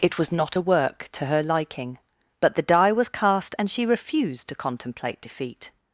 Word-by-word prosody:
It 175 -1 +2
was 165 -1 0
not 170 +2 0
a 185 - +2
work 180 -1 +1
to 145 - -5
her 155 +2 +2
liking, 150 -6 -3 0.4
but - - +3
the - - +2
die 180 +4 +6
was 245 +1 +2
cast 195 -2 +1
and 205 -1 0
she 240 +3 0
refused 240 - -1
to 145 - -7
contemplate 125 -2 -6
defeat. 120 +1 -11
165 Hz, 190 wpm, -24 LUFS, 135-200 Hz, 0.4 s, die